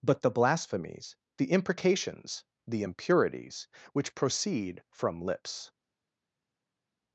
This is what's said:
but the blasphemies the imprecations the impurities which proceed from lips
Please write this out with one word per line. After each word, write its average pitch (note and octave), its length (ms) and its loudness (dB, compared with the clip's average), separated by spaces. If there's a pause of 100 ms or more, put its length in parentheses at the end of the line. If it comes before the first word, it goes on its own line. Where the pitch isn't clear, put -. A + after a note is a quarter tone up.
but C3 180 4
the B2 100 4
blasphemies A2+ 840 0 (200)
the C3+ 160 0
imprecations - 920 0 (200)
the A2 180 -2
impurities F2+ 840 0 (260)
which - 220 -2
proceed B2+ 760 -2
from E2+ 320 -2
lips - 480 -6 (1400)